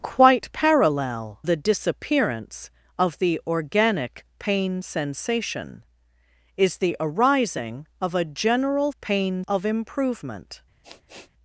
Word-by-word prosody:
Quite 260 -1 +6
parallel 135 - +2
the 175 -1 +1
disappearance 155 - -1 0.3
of 180 -4 +1
the 175 -4 +1
organic 165 - 0
pain 190 -2 -1
sensation 150 - -4 0.7
is 190 -3 +2
the 185 -3 -1
arising 155 - +1
of 185 -1 -2
a 180 -2 +1
general 260 - +1
pain 190 -2 -1
of 200 -1 -1
improvement. 220 - -4
185 Hz, 95 wpm, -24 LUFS, 150-225 Hz, 0.7 s, Quite